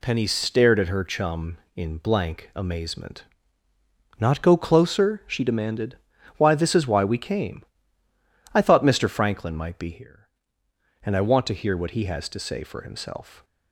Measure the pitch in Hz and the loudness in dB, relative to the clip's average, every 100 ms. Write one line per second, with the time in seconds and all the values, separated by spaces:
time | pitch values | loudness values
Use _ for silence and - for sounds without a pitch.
0 | - 117 104 - - 123 120 104 90 95 | -2 -2 -2 -4 0 4 6 6 2 -4
1 | 92 - 90 82 82 85 _ - 85 78 | -6 -6 -6 -4 -8 -12 _ -10 -8 -6
2 | 110 110 82 80 - - 92 85 82 - | -2 -2 -2 -8 -12 -8 -6 -6 -8 -12
3 | - - _ _ _ _ _ _ _ _ | -14 -18 _ _ _ _ _ _ _ _
4 | _ _ 113 143 180 175 - 165 170 - | _ _ 0 4 6 4 6 4 4 2
5 | 196 214 - - 123 113 107 113 113 - | 0 0 -10 -4 -2 0 -2 -4 -8 -10
6 | _ _ - _ 151 156 165 175 135 101 | _ _ -20 _ 2 4 2 2 4 2
7 | 98 120 - 202 107 - _ _ _ _ | 2 -2 -4 -6 -6 -10 _ _ _ _
8 | _ _ _ _ _ - 196 156 139 120 | _ _ _ _ _ 0 6 6 6 2
9 | 107 - 104 98 85 80 80 87 85 82 | 0 0 -2 -2 -8 -8 -8 -8 -10 -10
10 | - _ _ _ _ _ _ _ _ _ | -20 _ _ _ _ _ _ _ _ _
11 | - 98 104 131 - 101 107 90 85 113 | -2 0 2 2 2 -4 -4 -2 -4 -6
12 | 95 78 - 98 - - - - - - | -6 -6 -8 -12 -8 -10 -10 -14 -14 -14
13 | - - - - _ _ _ | -12 -14 -16 -20 _ _ _